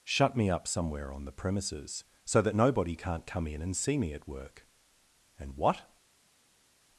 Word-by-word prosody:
Shut 140 Hz, -1 st, +4 dB
me 110 Hz, -5 st, +3 dB
up 85 Hz, -2 st, -1 dB
somewhere 75 Hz, -5 st, -2 dB
on 70 Hz, +1 st, -10 dB
the 65 Hz, -, -10 dB
premises, 95 Hz, -5 st, -4 dB, 0.2 s
so 115 Hz, -, +6 dB
that 110 Hz, -1 st, +1 dB
nobody 110 Hz, -7 st, +4 dB
can't 85 Hz, 0 st, -6 dB
come 85 Hz, -3 st, -4 dB
in 75 Hz, 0 st, -8 dB
and 95 Hz, +2 st, -4 dB
see 140 Hz, +9 st, +2 dB
me 115 Hz, -, -1 dB
at 75 Hz, -, -12 dB
work, 70 Hz, -2 st, -13 dB, 0.7 s
and" 70 Hz, -1 st, -12 dB
"What? 75 Hz, -, +1 dB
85 Hz, 170 wpm, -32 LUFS, 75-105 Hz, 0.7 s, so